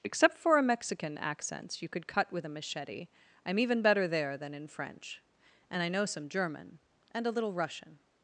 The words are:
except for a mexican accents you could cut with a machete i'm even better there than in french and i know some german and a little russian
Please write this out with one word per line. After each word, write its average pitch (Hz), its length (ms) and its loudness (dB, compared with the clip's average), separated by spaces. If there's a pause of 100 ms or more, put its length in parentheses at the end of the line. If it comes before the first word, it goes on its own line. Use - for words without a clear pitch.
except - 340 4
for 320 200 6
a 285 60 6
mexican 202 540 -2
accents - 640 -6
you 165 80 -8
could 170 180 -6
cut - 240 0
with 170 140 -4
a 156 40 -8
machete 151 580 -8 (380)
i'm 190 140 2
even 240 220 4
better 202 260 6
there 151 300 0
than 147 160 -8
in 147 140 -10
french - 540 -10 (480)
and 180 140 0
i 170 60 0
know 196 160 2
some 147 260 -4
german 165 500 -2 (320)
and 233 140 -2
a 233 60 2
little 220 220 0
russian 160 460 -4 (240)